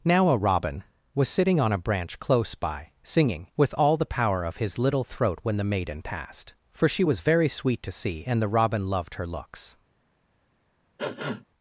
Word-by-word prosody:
Now 180 +1 +5
a 135 - +5
Robin 105 -1 0 0.3
was 140 -1 +3
sitting 185 -2 +4
on 115 -7 +3
a 100 - +2
branch 90 -2 -3
close 125 -5 +1
by, 75 -1 -6 0.2
singing 125 - +1
with 145 -3 +3
all 150 +1 +5
the 160 - -2
power 100 -8 +1
of 85 - -6
his 110 -2 -3
little 135 +1 +2
throat 110 -9 -1
when 110 -3 -1
the 100 0 -1
maiden 85 -6 -4
passed, - - -9 0.2
for 160 - +3
she 190 - +2
was 155 -6 +3
very 160 0 +4
sweet 125 -3 -1
to 95 - -6
see 90 -5 -1
and 120 -2 0
the 110 - +1
Robin 115 -2 +2
loved 95 -3 -4
her 90 - -5
looks. 80 -3 -7
115 Hz, 185 wpm, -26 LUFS, 95-145 Hz, 0.3 s, Now